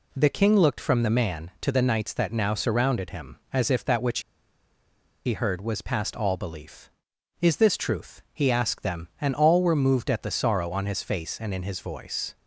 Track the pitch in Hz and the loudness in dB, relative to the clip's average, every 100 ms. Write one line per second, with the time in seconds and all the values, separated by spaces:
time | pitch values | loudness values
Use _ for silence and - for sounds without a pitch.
0 | _ - 143 - 202 214 160 - - 123 | _ 2 2 4 4 6 4 2 0 2
1 | 117 120 107 80 82 _ - 123 127 110 | 4 2 2 -2 -8 _ 0 2 2 0
2 | 104 - 98 113 104 107 127 113 131 120 | -2 -4 -2 0 0 0 0 0 0 0
3 | 92 87 67 - _ 135 120 131 - 120 | -4 -8 -10 -16 _ -2 0 0 0 0
4 | 120 - - _ _ _ _ _ _ _ | 0 -4 -10 _ _ _ _ _ _ _
5 | _ _ 127 107 110 92 104 107 - 117 | _ _ -4 -2 -2 -2 -4 -6 -4 -4
6 | 101 - 101 92 87 80 73 - - _ | -4 -2 -2 -2 -4 -8 -14 -20 -20 _
7 | _ _ _ _ 170 156 220 - - 95 | _ _ _ _ 0 4 2 2 -4 -4
8 | - - _ - 135 120 120 - 101 85 | -6 -20 _ -2 0 2 -2 -2 -4 -4
9 | 80 _ 143 135 151 180 180 156 135 131 | -10 _ -4 2 4 4 2 2 2 2
10 | 135 117 104 - 120 101 85 95 98 98 | 0 -2 -4 -2 0 0 -2 -2 -2 -4
11 | - 95 80 - 110 95 92 95 92 71 | -4 -4 -4 -8 -4 -4 -4 -6 -8 -10
12 | - - - - | -8 -8 -8 -12